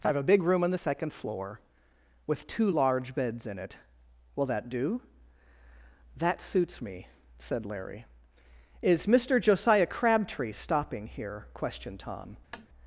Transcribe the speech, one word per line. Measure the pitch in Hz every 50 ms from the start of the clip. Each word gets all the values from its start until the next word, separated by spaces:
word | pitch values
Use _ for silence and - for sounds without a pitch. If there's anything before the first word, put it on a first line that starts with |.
| -
I |
have | - 143
a | 143 139
big | 143 202 202
room | 170 175 185 180 175
on | 175
the | 185
second | 180 - 160 143 - 160 156
floor, | - - - 110 107 95 95 98 110 - _ _ _ _ _ _ _ _ _ _ _ _ _
with | - 151 - -
two | - - - 226 202
large | 170 156 135 131 131 131 127 123 127
beds | 143 131 120 113 117 -
in | 117 98
it. | 92 92 - - - - _ _ - - - - - _ _ _
Will | - 139
that | 127 120 107 113 120
do?" | 127 120 127 165 226 247 - - _ - - - _ _ _ - - - - - - - - - - _ - - -
"That | 127 165 175 - -
suits | - - - 190 175 - - - 123
me," | 101 92 90 95 - - _ _ _ - -
said | - - 135 117 107
Larry. | 101 104 95 95 101 98 110 117 _ - - _ _ _ _ _ - - - - _ _ - -
"Is | 185 175 156 -
Mister | 202 226 254 - - 277 240
Josiah | - 214 202 175 - 240 214 208 175
Crabtree | 170 - - - 233 226 220 208 - - - 131 110 104
stopping | - - - 170 147 143 - 127 107 104
here?" | 117 - - 110 101 104 104 - - -
questioned | - - 120 - - - 110 98 95
Tom. | - 120 - 107 98 98 101 - - _ - - - _ - - -